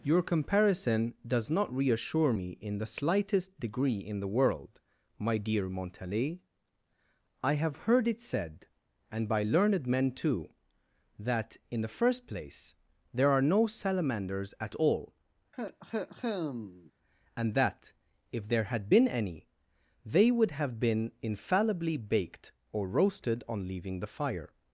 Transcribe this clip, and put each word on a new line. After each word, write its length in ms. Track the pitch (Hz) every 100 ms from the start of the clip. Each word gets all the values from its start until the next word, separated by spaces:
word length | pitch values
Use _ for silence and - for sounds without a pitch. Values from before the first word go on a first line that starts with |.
"Your 200 | 135 170
comparison 880 | 175 165 - 202 214 190 - 110 117 -
does 260 | 120 120 113
not 220 | 170 208
reassure 600 | 127 135 113 - 160 151
me 260 | 107 90 90
in 160 | 107 104
the 80 | 110
slightest 720 | - 147 202 202 190 - -
degree 380 | 113 117 139 104
in 240 | 92 101
the 120 | 98
world, 460 | 110 131 82 69 _ _ _ _ _
my 180 | 104 113
dear 320 | 104 107 95
Montalais. 720 | 95 92 - 92 107 139 175 _ _ _ _ _ _ _ _ _ _
I 120 | 131 147
have 280 | 160 143
heard 240 | - 254 226
it 140 | 226
said, 460 | - 113 82 80 - _ _ _ _
and 160 | 113 107
by 160 | 110
learned 420 | 107 147 208 190 123
men 260 | 127 135
too, 360 | 127 160 101 76 _ _ _ _ _ _ -
that, 400 | 107 117 107 - _
in 120 | 120
the 120 | 113
first 340 | - 240 247 -
place, 480 | 98 73 - - _ _ _ _
there 160 | 120 139
are 120 | 135
no 240 | 139 202 226
salamanders 880 | - 190 190 151 110 95 98 98 -
at 160 | 107 -
all, 400 | 151 92 - _ _ _ _ - 226 _ - 220 165 - 240 202 156 123 104 90 82 _ _ _ _
and 200 | - 113
that, 380 | 113 117 - - _ _ _ _
if 160 | 117 104
there 180 | 117
had 260 | 104 117 101
been 180 | 208 254
any, 420 | 123 101 80 _ _ _ _ _ _
they 280 | 110 143 240
would 220 | 240 208
have 260 | 143 143 113
been 320 | 117 110 113 _
infallibly 800 | 113 104 - 190 220 180 165 156
baked 540 | 104 110 85 - - _ _
or 160 | 107 95
roasted 560 | 113 196 - - 117 -
on 200 | 107 92
leaving 320 | 92 95 92
the 80 | 104
fire." 480 | - 143 92 73 _ _